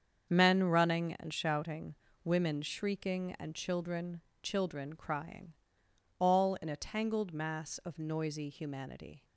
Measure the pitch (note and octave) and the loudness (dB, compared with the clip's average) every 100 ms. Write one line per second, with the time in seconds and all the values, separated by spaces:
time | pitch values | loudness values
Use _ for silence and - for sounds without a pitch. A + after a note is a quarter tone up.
0 | _ _ _ F3 F#3 F#3+ F#3 E3 E3+ E3 | _ _ _ 6 8 6 6 6 6 2
1 | E3+ - E3+ - E3 D3+ D#3 D#3+ D#3+ D3+ | -2 -6 -8 -2 0 0 -2 -8 -10 -14
2 | _ _ E3 F3 E3+ D3 D3 - G3+ G3 | _ _ 2 2 4 0 -4 -4 -4 -2
3 | G3 F#3 F#3 - D#3+ D#3+ - F3+ F3 E3+ | -2 -4 -4 -8 -10 -8 -2 -2 -2 -4
4 | F3 E3+ _ _ - G3 F3+ D3 C#3 D#3+ | -4 -10 _ _ -4 -2 -2 -4 -8 -10
5 | - D3 E3 - E3+ - _ _ _ _ | -4 -4 -4 -14 -16 -20 _ _ _ _
6 | _ _ F#3 F#3 F#3+ F#3+ D#3+ D3 - G#3+ | _ _ 6 6 4 0 -4 -6 -4 -2
7 | A3 G#3+ G3 D#3 D#3 D#3 D3+ - F3 D#3+ | 0 0 -2 -2 -4 -4 -6 -8 -8 -6
8 | D#3 D#3 D#3 D3+ D3 - D3+ C3+ C3+ B2+ | -4 -2 -2 -4 -8 -6 -8 -6 -8 -10
9 | - D3+ _ | -14 -16 _